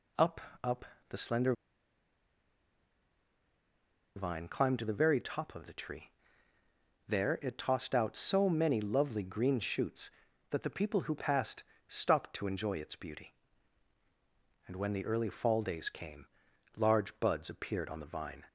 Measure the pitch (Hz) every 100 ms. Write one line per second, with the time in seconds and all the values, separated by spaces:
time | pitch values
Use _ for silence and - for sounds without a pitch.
0 | _ - 170 - - - 117 127 - -
1 | _ - - 117 127 123 _ _ _ _
2 | _ _ _ _ _ _ _ _ _ _
3 | _ _ _ _ _ _ _ _ _ _
4 | _ 98 92 82 85 - 135 127 107 107
5 | 160 135 - - 156 90 - - - 76
6 | - _ _ _ _ _ _ _ _ _
7 | - 101 107 151 135 - - 127 - 127
8 | 110 - - 196 196 160 160 117 104 123
9 | 147 107 92 104 127 131 - - 104 -
10 | - _ _ _ _ 139 147 - 202 196
11 | 127 151 - 139 117 - - _ _ -
12 | - 151 - - 101 95 104 87 76 -
13 | 82 76 - _ _ _ _ _ _ _
14 | _ _ _ _ _ _ - 92 101 98
15 | 90 113 113 - 120 110 98 82 - -
16 | 80 73 - _ _ _ _ - 110 110
17 | 104 - 107 80 - - - 98 82 80
18 | 76 80 76 69 -